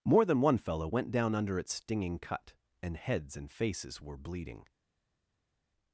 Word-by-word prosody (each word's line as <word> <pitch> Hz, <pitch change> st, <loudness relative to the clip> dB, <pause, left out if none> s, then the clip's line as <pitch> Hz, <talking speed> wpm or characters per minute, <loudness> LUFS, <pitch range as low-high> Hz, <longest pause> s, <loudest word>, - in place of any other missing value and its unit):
More 225 Hz, +1 st, +8 dB
than 145 Hz, -, +4 dB
one 145 Hz, -3 st, +7 dB
fellow 80 Hz, -5 st, -3 dB
went 120 Hz, +11 st, -1 dB
down 115 Hz, -3 st, +3 dB
under 100 Hz, -3 st, 0 dB
its -, -, -2 dB
stinging 95 Hz, -6 st, -3 dB
cut, -, -, -7 dB, 0.3 s
and 85 Hz, -2 st, -5 dB
heads 85 Hz, -, -3 dB
and 70 Hz, 0 st, -11 dB
faces 110 Hz, -6 st, -3 dB
were 75 Hz, -1 st, -12 dB
bleeding. 85 Hz, +4 st, -9 dB
90 Hz, 160 wpm, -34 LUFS, 80-115 Hz, 0.3 s, More